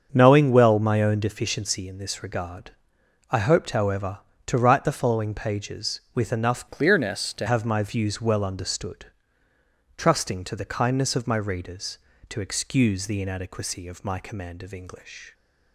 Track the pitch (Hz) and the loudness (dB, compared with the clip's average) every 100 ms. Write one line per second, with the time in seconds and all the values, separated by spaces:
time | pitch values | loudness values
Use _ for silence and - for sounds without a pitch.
0 | _ 131 127 147 143 123 117 107 110 107 | _ 8 10 10 8 8 8 6 2 2
1 | 107 107 104 - 110 - 101 - 92 95 | 2 2 -2 -4 -6 -6 -6 -6 -8 -10
2 | 98 - 98 98 87 90 - _ _ _ | -10 -10 -6 -6 -6 -12 -18 _ _ _
3 | _ _ _ 117 101 165 - 117 104 98 | _ _ _ 0 4 2 2 -2 0 -2
4 | 98 98 _ _ - 127 120 139 156 - | -6 -10 _ _ -4 2 4 4 2 -2
5 | 123 113 107 104 113 104 - 98 107 - | 0 0 -2 -4 -4 -4 -6 -8 -8 -8
6 | _ - 117 113 117 120 - - 151 202 | _ -4 -2 0 0 -2 -8 0 2 4
7 | 104 98 - - 107 120 110 107 104 120 | 2 -4 -8 -6 0 0 0 -2 0 -2
8 | 107 - 113 107 98 95 92 - 95 - | -2 0 0 0 0 -4 -6 -6 -8 -12
9 | - _ _ _ _ _ _ _ _ - | -20 _ _ _ _ _ _ _ _ -2
10 | 165 151 - 92 90 107 - - 123 131 | 0 0 -2 -6 -6 -8 -8 0 0 2
11 | 131 139 120 110 104 90 87 90 - - | 0 -2 -2 -2 -2 -6 -8 -12 -12 -14
12 | _ _ - - 98 - - 139 117 95 | _ _ -12 -10 -6 -8 -2 2 2 0
13 | 101 101 95 92 90 - 98 - 87 90 | -4 -4 -4 -8 -10 -10 -10 -10 -12 -10
14 | 104 92 - 101 87 87 92 92 90 - | -6 -6 -8 -12 -12 -12 -14 -14 -14 -18
15 | - - - _ _ _ _ | -18 -18 -20 _ _ _ _